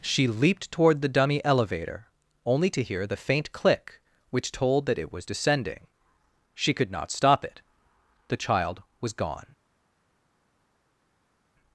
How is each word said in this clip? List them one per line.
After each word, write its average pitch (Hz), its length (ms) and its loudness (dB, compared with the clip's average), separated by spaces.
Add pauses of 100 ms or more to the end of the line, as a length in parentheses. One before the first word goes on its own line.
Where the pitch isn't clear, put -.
She - 260 0
leaped 120 440 0
toward 160 300 4
the 143 60 -2
dummy 139 380 2
elevator, 101 600 0 (380)
only 139 260 2
to 131 120 -2
hear 95 220 -4
the 107 100 -4
faint 143 360 -2
click - 500 0 (300)
which 127 200 -2
told 135 360 0
that 127 100 0
it 78 160 -8
was 90 120 -10
descending. 127 640 -2 (680)
She - 180 0
could 104 180 0
not 80 200 -6
stop 139 340 4
it. - 180 -14 (680)
The 120 80 -2
child 90 460 -2 (180)
was 110 120 -6
gone. - 340 -6 (2250)